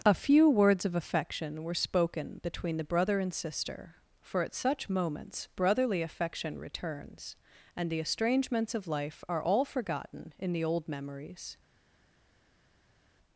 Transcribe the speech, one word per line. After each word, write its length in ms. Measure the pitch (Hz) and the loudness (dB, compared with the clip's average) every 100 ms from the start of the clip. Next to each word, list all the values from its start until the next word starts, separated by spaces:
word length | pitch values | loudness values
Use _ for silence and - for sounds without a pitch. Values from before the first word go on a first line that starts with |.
A 120 | 214 | 6
few 340 | 190 - 294 320 | 4 6 8 8
words 340 | 220 202 196 | 8 8 6
of 120 | 185 | 2
affection 680 | 175 - 165 151 - 151 156 | -2 0 -2 -2 -6 -6 -6
were 120 | 160 | -6
spoken 640 | 175 - 180 170 160 - - | -4 0 2 2 0 -8 -6
between 360 | 170 - 175 160 | -8 -4 -4 -4
the 60 | |
brother 360 | 156 170 185 202 | 0 0 2 0
and 120 | 185 | -2
sister, 680 | - 160 - - - 170 - _ _ | -4 -6 -6 -8 -8 -14 -18 _ _
for 220 | - 185 | -4 -2
at 140 | 170 | -2
such 340 | - 254 285 - | -2 -2 -2 -2
moments 580 | 185 170 147 - - - | -2 0 -4 -8 -12 -12
brotherly 460 | - 185 214 254 180 | 0 2 2 2 0
affection 560 | 160 - 165 - 160 151 | -4 -4 -4 -4 -8 -8
returns, 800 | 147 - 170 147 - - - - _ - - - | -10 -8 -8 -8 -12 -14 -16 -18 _ -20 -14 -6
and 140 | 170 | -2
the 100 | 160 | -2
estrangements 760 | 156 - 226 262 262 233 226 | -4 0 2 2 2 0 0
of 140 | 220 180 | -4 -2
life 380 | 147 147 - - | -2 -4 -8 -6
are 140 | 165 | -2
all 220 | 165 208 | 2 2
forgotten 720 | 285 269 196 147 - - 160 - | 2 -4 -4 -6 -6 -12 -14 -6
in 100 | 180 | -2
the 140 | 170 | 0
old 240 | 160 170 160 | 0 0 -2
memories. 680 | 143 143 139 156 180 - - _ _ _ _ _ _ _ _ _ _ _ _ _ _ _ _ _ | -6 -6 -10 -12 -12 -16 -16 _ _ _ _ _ _ _ _ _ _ _ _ _ _ _ _ _